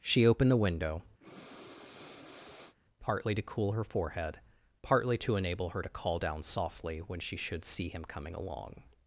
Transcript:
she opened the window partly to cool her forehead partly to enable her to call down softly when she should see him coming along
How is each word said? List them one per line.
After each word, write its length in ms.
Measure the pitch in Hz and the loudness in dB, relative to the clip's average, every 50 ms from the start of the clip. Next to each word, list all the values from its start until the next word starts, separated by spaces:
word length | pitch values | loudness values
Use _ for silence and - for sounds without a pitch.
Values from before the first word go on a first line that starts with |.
| - | 0
she 220 | - - 131 117 | 4 6 8 8
opened 240 | 117 113 - 135 127 | 8 8 8 8 6
the 80 | 131 | 8
window 460 | 117 104 95 85 80 82 78 78 82 - - - _ - - - - - - - - - - - - - - - - - - - - - - - - - - - - - - _ _ _ _ _ _ | 8 6 4 4 2 0 -2 -2 -4 -8 -12 -20 _ -20 -20 -18 -16 -16 -16 -16 -16 -16 -16 -16 -16 -16 -16 -14 -14 -14 -14 -14 -14 -14 -14 -14 -14 -14 -14 -14 -14 -16 -16 _ _ _ _ _ _
partly 320 | - - 107 - - 113 | -2 -2 -2 0 0 0
to 80 | 107 110 | -2 -2
cool 320 | - - - 113 104 98 | -2 -4 -2 0 0 0
her 100 | 104 113 | 0 -2
forehead 580 | 107 - - 107 85 76 - 90 82 78 - - - _ _ _ _ _ _ _ | -4 -2 -2 -2 -2 -2 -4 -4 -4 -4 -6 -10 -20 _ _ _ _ _ _ _
partly 340 | - - 135 123 - 123 120 | 2 4 4 4 4 2 0
to 200 | 113 - - 110 | 0 2 0 2
enable 340 | 98 95 87 90 92 92 85 | 2 2 0 -2 -2 -4 -4
her 100 | - 95 | -4 -6
to 80 | - - | -6 -6
call 300 | - - - 90 85 85 | -8 -4 -2 0 0 0
down 240 | 92 80 76 78 | 0 -2 -2 0
softly 560 | 73 - - 110 87 76 - - - 82 80 78 | 0 0 2 2 0 -2 -4 -6 -6 -6 -6 -6
when 200 | 82 - 90 85 | -6 -8 -8 -6
she 160 | - - - | -6 -6 -6
should 300 | 78 - - 90 82 - | -6 -6 -6 -6 0 4
see 240 | - - - 87 82 | 4 4 4 2 -4
him 160 | - 85 80 | -6 -10 -12
coming 300 | - - - 73 80 85 | -10 -10 -10 -10 -8 -8
along 480 | - - 92 76 - - - - - - - _ _ _ | -8 -8 -8 -8 -10 -10 -12 -14 -18 -20 -20 _ _ _